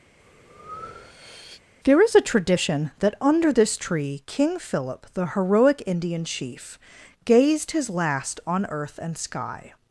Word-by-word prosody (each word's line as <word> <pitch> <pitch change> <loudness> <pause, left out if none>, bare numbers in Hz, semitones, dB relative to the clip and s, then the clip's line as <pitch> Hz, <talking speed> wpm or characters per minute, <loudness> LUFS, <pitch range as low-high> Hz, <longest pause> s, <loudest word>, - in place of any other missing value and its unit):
There 280 +6 +7
is 450 +1 +4
a 415 - +10
tradition 175 - 0
that 205 +1 +1
under 310 +3 +3
this 220 -5 +3
tree 145 -7 -5
King 310 +6 -1
Philip, 130 - -7
the 180 -1 -3
heroic 210 +9 +3
Indian 170 -2 -4
chief, 140 -5 -9 0.5
gazed 275 +6 +4
his 305 -8 -2
last 150 -7 -3
on 185 +4 -2
earth 150 -1 -9
and 165 -2 -8
sky. - - -9
190 Hz, 125 wpm, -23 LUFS, -, 0.5 s, a